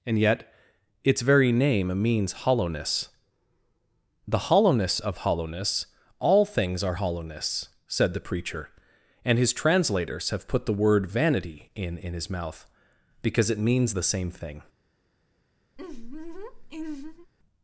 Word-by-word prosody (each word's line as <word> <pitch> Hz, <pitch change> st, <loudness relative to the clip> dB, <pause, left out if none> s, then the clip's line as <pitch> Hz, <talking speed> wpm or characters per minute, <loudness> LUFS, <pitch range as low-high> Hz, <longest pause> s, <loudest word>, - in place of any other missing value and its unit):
And 115 Hz, -3 st, 0 dB
yet 110 Hz, +1 st, +2 dB, 0.5 s
its 135 Hz, -2 st, +3 dB
very 135 Hz, 0 st, +6 dB
name 105 Hz, -7 st, +2 dB
means 110 Hz, -4 st, 0 dB
hollowness. 90 Hz, -, 0 dB, 1.2 s
"The -, -, -1 dB
hollowness -, -, +4 dB
of -, -, -6 dB
hollowness, 85 Hz, +4 st, -2 dB, 0.3 s
all 200 Hz, +3 st, +6 dB
things 90 Hz, -, -2 dB
are 90 Hz, -2 st, -2 dB
hollowness," 85 Hz, -5 st, -4 dB, 0.2 s
said -, -, +1 dB
the -, -, -5 dB
preacher, 85 Hz, -1 st, -7 dB, 0.5 s
and 120 Hz, -1 st, +3 dB
his 120 Hz, -1 st, +4 dB
translators 155 Hz, -, +1 dB
have -, -, -6 dB
put -, -, -2 dB
the -, -, 0 dB
word 105 Hz, -1 st, +3 dB
vanity 95 Hz, -, -1 dB
in 85 Hz, -5 st, -7 dB
in 85 Hz, 0 st, -9 dB
his 85 Hz, -1 st, -6 dB
mouth, 85 Hz, -4 st, -8 dB, 0.6 s
because 115 Hz, -1 st, +1 dB
it 110 Hz, -2 st, -1 dB
means 120 Hz, 0 st, +2 dB
the 90 Hz, -3 st, -3 dB
same 90 Hz, -1 st, 0 dB
thing. 75 Hz, -4 st, -13 dB
100 Hz, 125 wpm, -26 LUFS, 85-120 Hz, 1.2 s, very